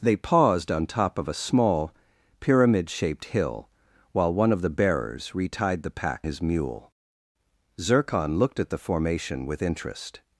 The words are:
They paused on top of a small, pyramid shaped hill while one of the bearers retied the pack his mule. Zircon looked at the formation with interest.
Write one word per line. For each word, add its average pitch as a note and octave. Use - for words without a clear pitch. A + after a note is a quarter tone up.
They A2
paused G#2+
on D#2+
top -
of -
a D#2
small, F#2
pyramid A#2+
shaped -
hill B1+
while E2+
one A2
of F#2+
the F2
bearers D2
retied F#2
the -
pack D2+
his D2+
mule. D2+
Zircon F#2+
looked A#2+
at F2
the -
formation E2
with D2+
interest. -